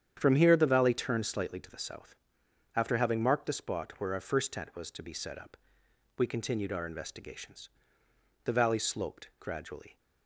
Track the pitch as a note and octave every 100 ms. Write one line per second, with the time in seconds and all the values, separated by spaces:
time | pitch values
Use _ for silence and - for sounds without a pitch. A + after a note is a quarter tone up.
0 | _ - C#3+ C#3 E3+ E3 D3+ C3 B2+ A#2+
1 | - A2+ G#2+ - F2+ F#2 - - - -
2 | - _ _ _ _ _ _ - A2+ A#2
3 | A#2 A2+ A#2 D3 - - - F2 D#2+ -
4 | G2 F#2+ - C3+ - - - - E2+ -
5 | D#2+ D#2 - - - - _ _ _ _
6 | _ - B2 A#2 - A2+ G2 F#2 E2+ D#2+
7 | D2+ - - - - - - _ _ _
8 | _ _ _ _ - A#2+ A#2 A2+ - -
9 | F2+ - - _ - D#2+ D#2+ D2 - _
10 | _ _